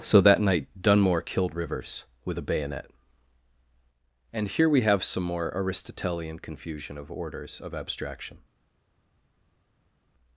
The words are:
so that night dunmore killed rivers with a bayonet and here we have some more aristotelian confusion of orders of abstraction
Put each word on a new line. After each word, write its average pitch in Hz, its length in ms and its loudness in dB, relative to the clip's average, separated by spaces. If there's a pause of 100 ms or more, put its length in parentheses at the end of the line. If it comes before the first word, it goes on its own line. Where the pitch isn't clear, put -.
so - 200 6
that 95 200 6
night 95 260 2 (140)
dunmore 98 400 4
killed 90 340 -4
rivers 73 500 -6 (180)
with 85 160 -4
a 76 40 -6
bayonet 71 460 -4 (1400)
and 107 160 -2
here 160 220 2
we 139 140 6
have 104 200 4
some 92 220 0
more 87 280 -2
aristotelian 87 880 -4
confusion 76 580 -10
of 71 140 -12
orders 76 480 -8
of 82 160 -8
abstraction - 640 -8 (2000)